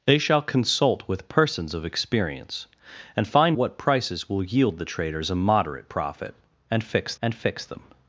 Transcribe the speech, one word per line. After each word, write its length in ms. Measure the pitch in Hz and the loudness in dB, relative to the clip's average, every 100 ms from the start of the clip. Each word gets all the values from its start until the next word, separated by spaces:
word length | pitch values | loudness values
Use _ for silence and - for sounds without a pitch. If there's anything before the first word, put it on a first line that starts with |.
They 120 | - 147 | 4 4
shall 240 | - 151 | 4 0
consult 680 | 147 131 120 - 139 101 - | 2 0 0 2 2 2 -4
with 220 | 95 - | -6 0
persons 440 | - 156 - 80 | 2 2 0 -6
of 120 | 82 | -6
experience, 800 | 82 - - 113 85 67 - - - _ - - - | -6 -6 -2 0 0 -6 -12 -14 -14 _ -20 -20 -6
and 120 | - 104 | -4 2
find 300 | 143 165 143 | 4 4 2
what 220 | 127 - | 0 0
prices 520 | - 135 - 87 - | 0 0 0 -8 -4
will 140 | 98 | -4
yield 340 | 92 123 123 82 | 0 2 2 0
the 80 | 82 | -8
traders 440 | - 80 80 80 | -4 -4 -4 -2
a 60 | 90 | 0
moderate 520 | 98 107 80 67 - | 4 2 2 -8 -6
profit, 480 | 92 73 - - - _ _ _ | -4 -4 -6 -12 -12 _ _ _
and 140 | 113 | -2
fix 320 | 110 - - - | 0 -2 -2 -4
and 140 | 117 | -4
fix 320 | 113 104 - | -2 -4 -4
them. 180 | - - - - | -14 -16 -18 -20